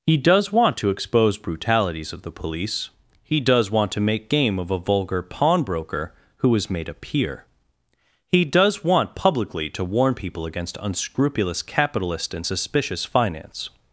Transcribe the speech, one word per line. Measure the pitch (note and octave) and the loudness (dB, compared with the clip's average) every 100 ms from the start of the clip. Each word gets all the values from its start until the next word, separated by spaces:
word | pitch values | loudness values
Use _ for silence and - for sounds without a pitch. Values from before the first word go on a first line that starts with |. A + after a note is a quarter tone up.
He | - D#3+ | 4 4
does | C#3+ F#3+ G3+ | 6 4 4
want | G#3+ A3+ A#2 | 2 2 2
to | G2+ | 0
expose | F#2+ - A#2 A2 G2+ | 0 2 4 4 2
brutalities | - E2 - A2+ F#2+ D#2+ D#2 | -6 -4 2 2 2 -4 -8
of | E2+ | -10
the | F2 | -12
police. | - E2+ D#2+ G#2 - - _ _ _ | -8 -6 -4 -4 -6 -8 _ _ _
He | _ D#3 | _ 0
does | C3 B2 G2+ | 4 4 4
want | A2 G#2 | 2 2
to | - | 2
make | G#2 A2 - | 0 0 0
game | D3 B2+ F#2+ | 0 2 0
of | F2 | -2
a | F#2 | -2
vulgar | F2 G2+ F#2 F#2 | 2 0 0 -4
pawnbroker | - - D3 F3 A2 E2 D#2+ D2+ D2+ _ _ _ | -6 0 2 2 0 -4 -4 -6 -6 _ _ _
who | C3 | 2
is | A2+ - | 2 0
made | F2+ D#2+ | -4 -6
a | |
Peer. | D#2+ - D3 F2+ C2 _ _ _ _ _ _ _ _ _ | -10 -6 -2 -2 -6 _ _ _ _ _ _ _ _ _
He | F3+ | 0
does | D#3 E3+ G3+ G3+ | 2 2 2 0
want | D#3+ F#3 G#2+ | 0 0 0
publicly | - F#3+ C#3+ G2 E2+ D#2 | 0 0 0 -4 -6 -6
to | - | -6
warn | F2+ A2 C3 | -4 0 0
people | B2 F#2 E2 | -2 -6 -6
against | D#2+ F2 F2 - | -6 -6 -8 -6
unscrupulous | G#2 F2+ - - C#3+ C#3+ F#2 E2 | -6 -4 -4 -2 0 0 -2 -2
capitalist | - - D3 - F2+ E2 - | -4 -2 0 -2 -4 -4 -6
and | E2+ | -6
suspicious | E2+ F#2 - D3 - F2 | -6 -6 -2 -2 -2 -6
finance. | - B2 A2 D#2 - - - _ _ | 0 2 2 -2 -12 -14 -14 _ _